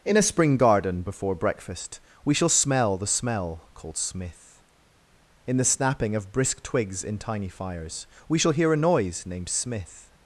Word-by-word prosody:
In 210 - +3
a 210 - +7
spring 165 -8 +4
garden 95 -7 +3
before 100 0 -5
breakfast 80 - -5 0.3
we 145 - +3
shall 165 +4 +3
smell 130 -10 +4
the 100 - -7
smell 100 -8 -2
called 80 +1 -14
Smith. 85 +1 -7 0.8
In 125 +1 -1
the 130 - +2
snapping 130 -4 +2
of 100 -3 -6
brisk 130 +3 0
twigs 95 -4 -3
in 105 0 -7
tiny 105 -4 -6
fires 85 -3 -10 0.2
we 160 +1 +1
shall 165 +1 +5
hear 160 0 +2
a - - +2
noise 130 - +1
named 90 -1 -9
Smith. 110 -7 -5
105 Hz, 170 wpm, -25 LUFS, 90-135 Hz, 0.8 s, a